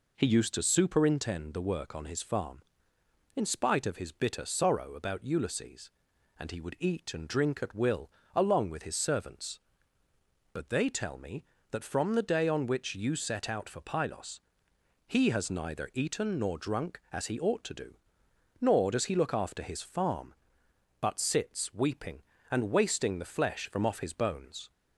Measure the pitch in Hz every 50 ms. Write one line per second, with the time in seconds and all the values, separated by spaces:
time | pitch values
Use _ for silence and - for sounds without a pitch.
0 | _ _ _ - 143 131 110 113 110 - - - - - - 170 190 180 - 156
1 | 151 151 151 139 - 117 98 82 78 78 76 90 90 98 92 78 71 - - 78
2 | 76 76 85 - - - 117 107 82 67 65 65 _ _ _ _ _ _ _ _
3 | _ _ _ _ _ _ _ 277 214 - - - - 254 220 147 - 104 87 -
4 | 92 80 - _ 127 117 - - - - - - 170 185 147 - - 69 69 73
5 | - 98 98 - 117 127 156 170 113 90 - - - 62 64 - - - _ _
6 | _ _ _ _ _ _ _ - 76 85 87 85 80 87 - _ 170 185 175 -
7 | _ - - 82 80 78 - 131 147 147 139 - - - - 104 120 123 110 73
8 | 69 - _ _ _ _ - - 190 202 202 165 110 87 80 76 - - - -
9 | - - 147 113 - 69 58 - - - - - _ _ _ _ _ _ _ _
10 | _ _ _ _ _ _ _ _ _ _ _ 92 87 - 117 147 247 269 - -
11 | - 82 67 64 67 71 101 170 - _ _ _ _ _ - 110 - - - 135
12 | 151 196 226 233 - - 170 160 160 160 156 151 139 117 127 131 - - - 98
13 | 101 127 160 151 - - 113 104 - - 113 107 - - - - - - - 160
14 | 151 101 64 - - - - - _ _ _ _ _ _ _ _ _ _ _ _
15 | _ _ - 254 262 208 117 107 90 - 95 85 80 82 80 - 73 - _ 127
16 | 139 160 - - 214 214 196 143 107 98 85 78 - 101 107 113 147 - - -
17 | _ _ - 85 - - 110 120 160 208 233 - - - - - 64 - - _
18 | _ _ _ _ _ _ _ _ _ _ _ _ 247 254 214 131 95 98 107 131
19 | - - 190 180 160 - - 113 95 - - - 73 - 82 - - - - 170
20 | 190 175 104 73 64 65 - _ _ _ _ _ _ _ _ _ _ _ _ _
21 | - 107 - - - - - 147 - - _ - - - - 95 127 151 135 _
22 | - - 71 69 _ _ _ _ _ - - 127 113 101 113 196 220 190 - -
23 | - 104 95 85 87 - - - 151 117 - - - - - 101 104 113 107 -
24 | - 82 - - 117 107 78 69 67 65 - - - - _ _ _ _ _